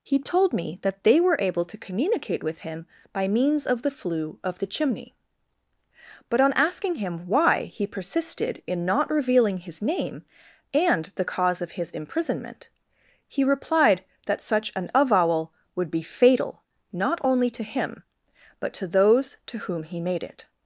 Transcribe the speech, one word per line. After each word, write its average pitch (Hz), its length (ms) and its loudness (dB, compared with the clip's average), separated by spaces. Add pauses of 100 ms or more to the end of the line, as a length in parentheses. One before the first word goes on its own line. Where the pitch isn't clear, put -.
He 277 160 0
told 359 320 2
me 170 300 -4
that 196 220 -4
they 277 180 8
were 349 180 2
able 175 260 0
to - 120 -14
communicate 220 680 -4
with 160 160 -6
him 165 260 -10 (280)
by 196 140 -2
means 269 400 2
of 240 160 -2
the 285 80 0
flue 160 520 -6
of 180 160 -6
the 196 60 -2
chimney, - 500 -4 (1120)
but 233 140 2
on 269 120 4
asking 349 420 0
him 180 320 -6
why 214 380 2
he 196 200 -4
persisted - 800 -4
in 180 180 -4
not 196 280 0
revealing 247 480 2
his - 220 -8
name 220 440 -4 (480)
and 277 320 2 (100)
the 180 100 0
cause 180 360 0
of 175 120 -6
his 170 180 -4
imprisonment, - 760 -6 (580)
he - 160 -2
replied 277 600 2 (220)
that - 160 -2
such 214 340 -2
an 180 200 -4
avowal 175 560 4 (240)
would 180 160 -2
be 165 100 -2
fatal - 600 2 (280)
not 208 320 -2
only 254 280 2
to - 120 -8
him - 400 -6 (560)
but - 140 -4
to - 140 -6
those 208 580 4
to - 140 -8
whom 170 240 -6
he 170 160 -8
made 175 240 -2
it. - 240 -14 (180)